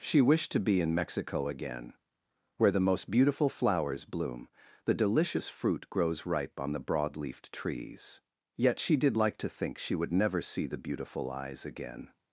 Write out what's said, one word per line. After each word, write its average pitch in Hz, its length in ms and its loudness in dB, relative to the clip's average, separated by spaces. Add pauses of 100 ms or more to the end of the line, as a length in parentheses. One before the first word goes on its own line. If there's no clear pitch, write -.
She - 160 4
wished 139 340 4
to - 60 2
be 95 220 4
in 82 140 2
Mexico 85 520 -2
again, 65 460 -6 (640)
where 107 140 6
the 95 80 2
most 92 320 2
beautiful 135 380 4
flowers 78 540 0
bloom, 64 460 -6 (360)
the 107 100 4
delicious 110 520 2
fruit - 440 -2
grows 85 340 0
ripe 78 340 -2
on 71 120 -2
the 73 80 -2
broad 76 360 0
leafed 73 380 -8
trees. 58 640 -8 (380)
Yet 120 220 2
she - 160 2
did 131 200 2
like 110 260 2
to 92 100 -4
think - 280 -4
she - 180 -4
would 82 180 0
never 92 280 2
see 78 260 -4
the 67 100 -6
beautiful 67 520 -6
eyes 67 360 -8
again. 62 460 -10 (220)